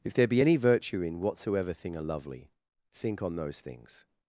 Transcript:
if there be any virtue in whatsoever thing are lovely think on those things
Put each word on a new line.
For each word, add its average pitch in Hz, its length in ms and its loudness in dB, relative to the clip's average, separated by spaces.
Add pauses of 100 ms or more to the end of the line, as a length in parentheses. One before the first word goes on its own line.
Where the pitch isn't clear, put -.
if 92 100 -6
there 123 140 6
be 120 140 4
any 160 160 6
virtue 120 460 2
in 85 180 -4
whatsoever 98 540 -2
thing 85 220 -8
are 80 60 -6
lovely 71 480 -6 (420)
think 107 300 -6
on 87 140 -4
those 76 260 -6
things 60 440 -16 (240)